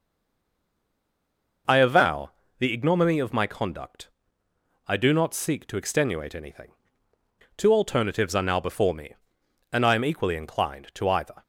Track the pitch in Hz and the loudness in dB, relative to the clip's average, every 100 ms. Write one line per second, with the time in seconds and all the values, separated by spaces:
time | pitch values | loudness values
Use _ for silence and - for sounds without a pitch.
0 | _ _ _ _ _ _ _ _ _ _ | _ _ _ _ _ _ _ _ _ _
1 | _ _ _ _ _ _ - 131 127 147 | _ _ _ _ _ _ 2 4 6 6
2 | 104 73 71 _ _ _ 127 117 147 175 | 4 0 -10 _ _ _ -2 0 0 2
3 | 170 160 120 120 101 - 104 76 67 _ | 2 0 -2 -2 -4 -2 -6 -6 -14 _
4 | - _ _ _ _ _ _ _ - 101 | -20 _ _ _ _ _ _ _ -4 2
5 | 123 156 165 - - 139 - 101 - - | 2 2 0 -2 -4 -4 -6 -8 -2 0
6 | 139 80 73 80 76 - - _ _ _ | 0 -4 -8 -12 -14 -18 -20 _ _ _
7 | _ _ _ _ _ - 208 220 - 123 | _ _ _ _ _ 0 2 4 2 0
8 | 107 92 98 98 92 90 87 - 98 80 | 0 -2 0 0 0 0 -2 0 0 0
9 | 76 - _ _ _ _ _ 120 120 113 | -12 -20 _ _ _ _ _ 0 2 2
10 | 135 160 95 80 78 - 80 69 69 - | 0 -2 -2 -2 -4 -4 -4 -4 -18 -4
11 | 95 92 - - | -2 0 -4 -16